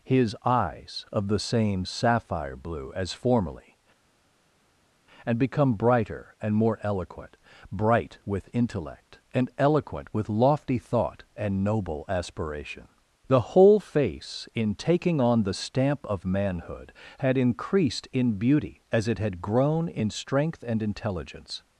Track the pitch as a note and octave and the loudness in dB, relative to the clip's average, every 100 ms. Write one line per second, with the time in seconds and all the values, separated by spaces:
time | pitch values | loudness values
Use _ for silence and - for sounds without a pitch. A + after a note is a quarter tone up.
0 | - C3 A#2 - A#2+ B2 F2+ A#1+ - - | 2 2 2 0 0 2 0 -6 -14 -14
1 | - - G2+ G#2 - A#2+ A2 F#2+ F#2 - | -6 -4 0 -2 0 0 2 0 -4 -2
2 | A#2 A#2 - F2 C#2 C2 E2 D#2+ C2+ - | 0 0 -2 -6 -6 -10 -8 -8 -8 -6
3 | F#2 - B2 A#2+ E2 B1 _ _ _ _ | -6 -4 0 2 0 -8 _ _ _ _
4 | _ _ _ _ _ _ _ _ _ _ | _ _ _ _ _ _ _ _ _ _
5 | _ - B2 A#2 C3 D3 C3+ G2+ A#2 B2 | _ -10 -4 0 0 2 2 4 4 4
6 | G#2 C#2 - _ G#2+ G#2+ A2+ G#2 G#2 G2 | 0 -8 -14 _ 0 2 2 2 -4 -4
7 | E2+ - D#2 _ _ - - F#2+ G#2+ A#2 | -6 -12 -18 _ _ -20 -12 -2 2 2
8 | D2 - - F#2+ - A#2+ A#2+ G2 C#2+ B1+ | 0 -12 -6 -6 -4 -2 -2 -2 -10 -14
9 | _ - _ B2+ B2+ - C#3 D3+ - D2 | _ -20 _ -4 -4 0 2 2 -2 -12
10 | C#2 G#2+ G#2 G#2+ C3 B2+ - B2 - A#2+ | -6 -6 -2 2 4 2 -2 -4 0 -2
11 | D2+ - - - G#2+ G2 G2+ A2 F2 D2+ | -2 -6 -20 -6 -2 0 0 -2 -2 -8
12 | D2 F#2 F2 - D#2+ D2+ C#2+ - - _ | -4 -4 -4 -8 -6 -6 -10 -14 -18 _
13 | _ _ - C3 - F#3 G3 G#3+ - D3+ | _ _ 0 2 4 8 8 8 2 0
14 | A#2+ C#2+ - - - - A2 G2 - F3 | 0 -4 -12 -14 -8 -2 -2 -2 0 0
15 | F3+ D#3+ A#2+ A#2 G2 F2+ - C3 C3+ D3 | 2 2 4 4 2 -4 -4 0 0 -2
16 | - G2 F#2 F#2+ G2+ F2 - C2 B1+ - | -4 -4 0 0 0 -2 -8 -14 -16 -20
17 | - - C3 C3 B2 A2 - G3 C#3+ - | -20 -2 0 2 2 0 0 2 2 -2
18 | - B2+ B2 G2+ A#2 D3 - - _ A2+ | -6 -2 0 2 2 2 0 -14 _ -2
19 | G#2+ A2 G#2+ F2 F#2+ A#2 C#3+ D#3+ E3 - | 0 -2 -2 -4 0 2 2 0 -2 -2
20 | G#2+ - - C#3 D#3+ - A#2+ A2+ G#2+ G2 | -4 -4 -2 -2 -2 -4 -4 -2 -2 -4
21 | A2 F2 D2 - - - _ | -4 -4 -8 -14 -14 -16 _